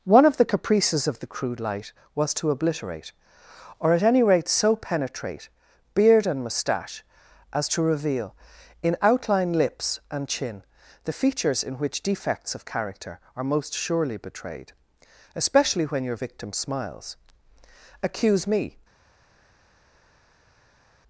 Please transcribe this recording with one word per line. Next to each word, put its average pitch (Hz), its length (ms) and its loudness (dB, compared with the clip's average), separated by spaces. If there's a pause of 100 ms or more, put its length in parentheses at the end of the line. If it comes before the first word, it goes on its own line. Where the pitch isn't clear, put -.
One 226 220 8
of 302 120 4
the 240 80 6
caprices 196 640 0
of 131 120 -4
the - 80 -12
crude 120 320 -6
light 107 340 -6 (220)
was 147 200 0
to 160 140 -2
obliterate, 127 600 -4 (680)
or 165 140 2
at 170 80 2
any 240 220 6
rate 185 240 4
so 220 280 2
penetrate, 135 760 -6 (440)
beard 214 320 6
and 139 180 -2
moustache, - 600 -4 (500)
as 147 160 -2
to 165 140 0
reveal 143 520 -2 (460)
in 170 220 0
outline 202 500 2
lips - 460 0 (100)
and 143 180 -6
chin, 110 360 -6 (400)
the 156 100 -4
features 196 500 0
in - 120 -6
which 139 260 -4
defects - 540 -4
of 117 100 -14
character 98 540 -8 (160)
are 127 80 -6
most 139 320 -2
surely 156 420 -2
betrayed, 82 540 -12 (640)
especially 190 480 2
when 143 200 -4
your 123 120 -4
victim 110 400 -10
smiles. 107 640 -8 (840)
Accuse 196 460 2
me 196 320 -2 (2250)